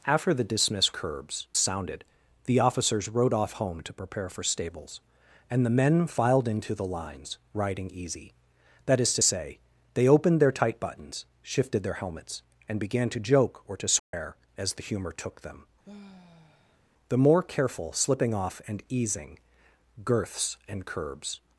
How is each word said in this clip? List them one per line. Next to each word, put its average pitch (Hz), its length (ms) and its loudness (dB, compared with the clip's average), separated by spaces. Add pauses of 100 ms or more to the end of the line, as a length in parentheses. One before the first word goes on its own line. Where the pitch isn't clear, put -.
After 160 260 2
the 123 100 0
"dismiss" 104 520 0
curbs - 640 -10
sounded, 92 480 -2 (400)
the 123 140 4
officers 113 500 2
rode 120 240 2
off 107 200 0
home 87 280 -6
to - 120 -16
prepare 95 360 -8
for - 140 -10
stables; 82 580 -6 (480)
and 123 160 2
the 117 100 2
men 156 300 4
filed 127 420 2
into 107 280 -2
the 98 100 -4
lines, 80 540 -8 (160)
riding 98 340 -4
easy. - 440 -12 (520)
That 131 140 4
is 120 160 2
to 117 80 2
say, 73 380 -2 (340)
they 123 160 4
opened 151 320 8
their 135 100 8
tight 113 260 0
buttons, - 480 -10 (160)
shifted - 420 -2
their 92 180 -6
helmets, 82 400 -10 (260)
and 107 140 -4
began 120 280 0
to 123 100 -6
joke 123 460 4
or 98 120 -8
to 90 100 -4
swear - 480 -2 (220)
as 95 160 -4
the - 100 -12
humor 92 300 -4
took - 260 -10
them; 71 280 -16 (1400)
the 123 80 2
more 147 240 8
careful - 520 -4
slipping 127 420 0
off 92 320 -4
and 107 240 -6
easing 110 480 -4 (680)
girths - 540 -2 (100)
and 101 160 -8
curbs. 76 560 -10 (180)